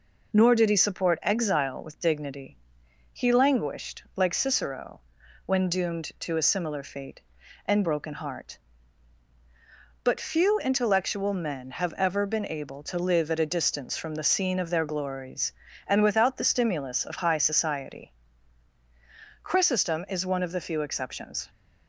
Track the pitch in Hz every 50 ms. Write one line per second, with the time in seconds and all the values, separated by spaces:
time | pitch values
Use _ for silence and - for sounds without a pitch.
0 | _ _ _ _ _ _ - 208 226 240 247 220 226 208 208 190 - 208 185 -
1 | 190 180 170 - - 185 214 233 233 208 180 151 139 135 127 131 - 156 - _
2 | - 165 156 147 147 143 135 139 135 139 - _ - _ _ _ _ _ _ _
3 | _ _ _ - - 240 240 240 262 285 285 214 156 147 - 135 - - - -
4 | - - _ - 185 180 - - - - 160 - 180 139 135 131 - - - -
5 | _ _ _ _ - - - - _ - 190 185 185 180 170 185 180 175 170 165
6 | 156 - - _ - - 165 160 151 - - 190 170 156 151 143 139 - - 143
7 | 135 135 - - _ _ _ - - - - - _ - 202 208 190 170 151 151
8 | - 156 143 - 160 143 131 117 - - - _ _ _ _ _ _ _ _ _
9 | _ _ _ _ _ _ _ _ _ _ _ _ _ _ - - - _ _ _
10 | _ - - - - - - 320 359 403 427 415 - 277 262 - 247 220 202 190
11 | 185 - - 202 196 202 202 180 165 151 139 131 127 131 - - 180 170 - -
12 | 190 185 180 202 202 196 220 214 208 - 160 151 147 139 139 143 147 - - 175
13 | 180 185 180 170 160 147 160 156 160 151 175 170 156 - - 151 127 - - -
14 | - 160 156 151 147 - - - 190 185 185 185 180 165 175 165 160 151 156 151
15 | 143 139 135 135 131 131 131 - - - - _ - - - - - - 202 214
16 | 208 208 202 220 226 262 - - 254 - - - 233 226 185 151 139 131 123 -
17 | - - - - 180 170 160 151 - - 151 - - 160 147 139 135 - - -
18 | - - _ _ _ _ _ _ _ - _ _ _ _ _ _ _ _ _ _
19 | _ - - - - - - _ _ - - 370 359 - 285 190 - - 160 160
20 | 180 - - 175 185 185 185 180 180 170 175 180 - - 165 151 151 147 - -
21 | 131 - - - - - - - - - _ _ _ _ _ _ _